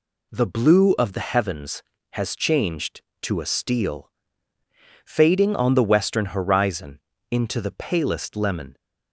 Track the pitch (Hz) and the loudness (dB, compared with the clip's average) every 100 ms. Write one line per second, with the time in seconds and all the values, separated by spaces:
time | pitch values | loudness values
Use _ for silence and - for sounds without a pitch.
0 | _ _ _ 104 110 113 131 180 196 - | _ _ _ -2 -2 2 6 6 6 2
1 | 110 95 - 123 107 76 71 - _ _ | 0 -2 0 0 0 -6 -8 -14 _ _
2 | _ - 98 - - 156 98 80 - - | _ -6 -6 -4 0 0 0 -4 -10 -12
3 | _ _ - 92 73 - - 123 92 73 | _ _ -6 -4 -4 -6 -2 -2 -2 -6
4 | - _ _ _ _ _ _ _ _ _ | -12 _ _ _ _ _ _ _ _ _
5 | _ - 156 180 202 208 123 131 104 104 | _ 2 4 4 2 2 2 4 4 2
6 | - 113 101 98 90 95 101 85 73 71 | 2 -4 -2 -4 2 2 2 -4 -12 -18
7 | _ _ _ 120 117 120 95 - - 175 | _ _ _ -2 -2 -2 -6 -8 -4 -2
8 | 139 80 - 107 104 87 69 - _ _ | 0 -2 -4 -2 -2 -2 -8 -16 _ _
9 | _ | _